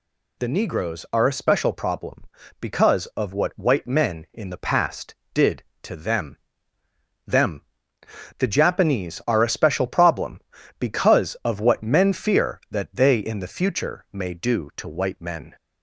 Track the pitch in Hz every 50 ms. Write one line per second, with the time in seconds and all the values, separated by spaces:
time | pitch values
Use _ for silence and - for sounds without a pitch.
0 | _ _ _ _ _ _ _ _ 123 117 135 185 233 175 - 107 92 85 82 80
1 | - - - 113 117 135 139 - - - 202 180 - 120 98 - - 95 87 -
2 | - 78 - - - - _ _ - - _ _ - 110 - - 214 202 113 92
3 | - - _ - 107 92 95 101 95 85 - - 92 117 139 143 _ 123 127 156
4 | 147 101 82 80 - _ _ - 104 92 - - - - 143 120 87 73 - -
5 | - - - _ _ _ _ 147 147 110 80 69 _ _ _ _ - - 98 78
6 | 80 104 113 104 80 71 - _ _ _ _ _ _ _ _ _ _ _ _ _
7 | _ _ _ _ _ - 98 131 139 101 76 71 _ _ _ _ _ _ _ _
8 | - - - - - - - _ 135 113 98 139 151 175 175 - 175 160 139 107
9 | 90 85 - - - - 117 110 113 110 - - - 151 - - 131 123 - -
10 | 175 175 139 101 85 62 60 - _ _ _ - - - _ _ 127 110 - -
11 | - 202 220 127 95 - - - _ 120 107 95 107 120 110 - - 110 127 170
12 | 196 196 185 - - 208 208 135 80 60 - - _ _ 107 104 98 _ - 107
13 | 131 139 131 110 - 110 110 101 92 90 - - 175 196 175 - - 76 57 -
14 | _ _ - 98 92 92 87 85 - 123 120 95 76 69 _ - - 87 78 85
15 | 95 95 - _ 85 87 85 80 65 - - _ _ _ _ _